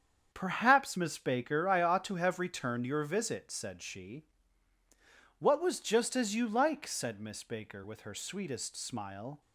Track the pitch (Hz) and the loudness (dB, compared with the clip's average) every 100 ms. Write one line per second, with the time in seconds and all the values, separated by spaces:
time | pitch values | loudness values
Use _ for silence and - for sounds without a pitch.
0 | _ _ _ - 185 160 233 277 277 185 | _ _ _ -6 -4 2 8 8 6 -2
1 | 165 - 151 123 - 151 185 185 175 185 | -2 -2 0 0 0 0 4 4 4 2
2 | - 185 180 180 180 - 127 120 123 151 | 0 0 0 0 -6 -2 -2 -2 0 -2
3 | 147 190 226 107 - - 104 90 - 101 | 0 -2 -2 -6 -6 -8 -8 -8 -12 -12
4 | 92 131 - _ _ _ _ _ _ _ | -12 -14 -16 _ _ _ _ _ _ _
5 | _ - _ _ 175 294 349 233 - 220 | _ -20 _ _ 4 4 2 -2 2 2
6 | 233 254 214 214 240 226 302 285 - - | 2 0 0 0 0 4 2 2 -6 -4
7 | 123 101 107 104 - 113 107 101 98 110 | -4 -6 -10 -10 -8 -8 -8 -12 -12 -12
8 | 107 98 - 185 180 113 - - - 117 | -12 -10 -8 -8 -6 -6 -8 -8 -8 -8
9 | 98 98 120 147 _ | -8 -10 -10 -12 _